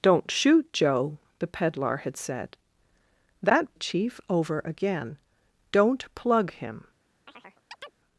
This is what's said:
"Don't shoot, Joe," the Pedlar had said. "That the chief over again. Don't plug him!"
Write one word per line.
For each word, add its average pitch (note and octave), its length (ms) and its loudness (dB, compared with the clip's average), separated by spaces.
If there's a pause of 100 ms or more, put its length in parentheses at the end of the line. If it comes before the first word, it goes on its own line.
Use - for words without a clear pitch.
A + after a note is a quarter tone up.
"Don't F#3 280 4
shoot, D#4 420 4
Joe," C#3+ 460 0 (180)
the - 80 -4
Pedlar C3+ 520 -2
had - 200 -8
said. - 400 -10 (880)
"That C4 320 2
the - 40 -20
chief - 520 -6
over E3 380 -2
again. D#3+ 500 -6 (540)
Don't A3 440 2
plug A3+ 360 0
him!" A2+ 340 -12 (1300)